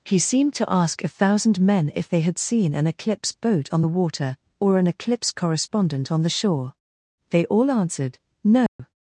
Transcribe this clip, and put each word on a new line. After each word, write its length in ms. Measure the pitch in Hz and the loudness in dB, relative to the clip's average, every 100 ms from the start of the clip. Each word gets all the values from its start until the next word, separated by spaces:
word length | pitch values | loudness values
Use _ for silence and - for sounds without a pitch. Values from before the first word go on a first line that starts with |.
He 160 | - 185 | 0 0
seemed 340 | - 254 285 | 2 2 0
to 180 | - 214 | 0 -2
ask 300 | 185 170 - | 0 0 -2
a 80 | 165 | -8
thousand 480 | - 196 208 226 185 | 0 2 2 2 2
men 320 | 190 202 151 | 2 2 0
if 140 | - - | -4 -2
they 120 | 170 | 0
had 180 | 160 170 | 0 -4
seen 340 | - 233 175 | -2 0 0
an 140 | 147 156 | 0 -2
Eclipse 440 | - 220 202 - | -2 -6 -4 -6
boat 380 | - 233 185 135 | -4 0 0 0
on 120 | 165 | -2
the 60 | 165 | 0
water, 500 | 175 170 - 135 135 _ _ | 0 -2 -2 -6 -6 _ _
or 180 | 202 190 | 0 2
an 100 | 180 | 2
Eclipse 440 | - - 240 - | -2 -4 -4 -4
correspondent 800 | - 170 160 - 214 180 139 131 | -4 -2 -2 -2 -2 0 -2 -2
on 120 | 160 | 0
the 60 | 165 | 0
shore. 440 | - 214 139 127 - _ _ _ _ _ | 0 -2 -2 -4 -12 _ _ _ _ _
They 140 | 175 | -2
all 240 | 165 208 269 | 2 0 2
answered, 480 | 247 170 - 135 - _ _ | 0 -2 -4 -6 -8 _ _
"No." 440 | 208 247 240 - - _ | 2 4 2 -4 -20 _